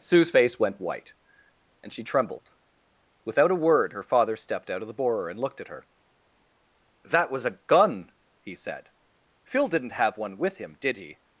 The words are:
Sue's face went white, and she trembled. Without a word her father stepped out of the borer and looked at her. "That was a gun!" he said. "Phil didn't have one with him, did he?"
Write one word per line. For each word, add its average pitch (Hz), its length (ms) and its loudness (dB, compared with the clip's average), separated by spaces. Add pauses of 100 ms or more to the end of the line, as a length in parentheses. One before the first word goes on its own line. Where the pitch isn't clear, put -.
Sue's 170 300 4
face 123 280 4
went 98 220 0
white, 80 320 -8 (720)
and 104 100 -16
she 117 100 -10
trembled. - 480 -4 (720)
Without 143 280 4
a 185 40 2
word 156 380 2
her 101 80 -8
father 113 340 2
stepped - 360 -8
out 95 100 -4
of 107 60 -10
the 110 80 -14
borer 113 340 -2
and 95 100 -10
looked 127 220 -6
at 95 60 -14
her. - 180 -16 (1200)
"That 165 260 0
was 131 160 -6
a 113 220 -4
gun!" 147 440 4 (300)
he 92 140 -14
said. 73 340 -12 (540)
"Phil 277 240 -2
didn't 147 240 -4
have 110 260 -2
one 101 220 -8
with 139 180 -4
him, 82 220 -14
did 127 180 -4
he?" 78 220 -18 (220)